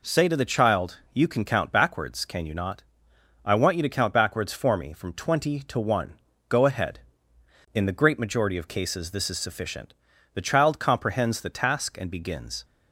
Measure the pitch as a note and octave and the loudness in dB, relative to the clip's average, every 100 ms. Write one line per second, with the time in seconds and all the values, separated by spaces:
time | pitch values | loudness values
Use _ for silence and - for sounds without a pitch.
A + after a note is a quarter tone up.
0 | - - F3+ D#3 A#2+ - A#2+ G2 F2+ - | 0 2 2 2 0 4 4 4 0 -10
1 | _ B2 E3 A#2+ G2+ A2 - G#2 E3 - | _ 0 2 2 0 0 2 2 2 0
2 | C2+ - - F2+ D#2 D#2+ F2+ G#2 _ _ | -8 -8 -8 -6 -6 -6 -8 -10 _ _
3 | _ _ _ _ G#2 G#2 D3+ E3+ D3 - | _ _ _ _ 2 4 4 2 -2 0
4 | A2+ A#2+ A2 - G2+ - C3+ G2 C#2+ D#2+ | 2 4 2 0 -6 -2 0 0 -2 -10
5 | F#2 - - D#3+ D3 C#3+ C#3 B2 G#2+ G2+ | -10 -8 -2 -2 -2 -8 -6 -4 0 -2
6 | - - _ _ _ A#2+ C3+ C3+ E2+ - | -2 -14 _ _ _ 4 4 2 -4 -6
7 | - _ _ _ _ _ _ A2 G2 F#2 | -20 _ _ _ _ _ _ 0 0 4
8 | D3+ D3 A2 A#2+ G#2 F2+ - - F#2 F#2 | 2 2 -4 -2 -2 -4 -6 -6 -6 -6
9 | E2+ G2 - F2+ F#2 E2+ F2+ - - _ | -8 -6 -6 -6 -8 -8 -10 -10 -14 _
10 | _ _ _ - - C#3 D3+ D3 - B2 | _ _ _ -8 2 4 4 2 0 0
11 | A2 F#2+ A#2 A2 - - B2 D3 - - | 0 0 -2 -2 -6 -4 -2 -2 -6 -8
12 | F#2 F2+ F2+ D2+ A#1 - - _ _ | -8 -6 -6 -8 -8 -12 -14 _ _